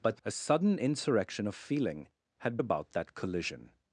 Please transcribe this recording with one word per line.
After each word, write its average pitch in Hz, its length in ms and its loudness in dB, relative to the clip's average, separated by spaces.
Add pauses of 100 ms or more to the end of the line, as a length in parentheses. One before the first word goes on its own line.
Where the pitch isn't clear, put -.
But 110 220 0
a 107 60 -2
sudden 175 480 2
insurrection 123 680 0
of 101 80 -2
feeling 90 540 -2 (300)
had 117 220 -2
about 85 320 -2
that - 220 -4
collision. 82 580 -4 (200)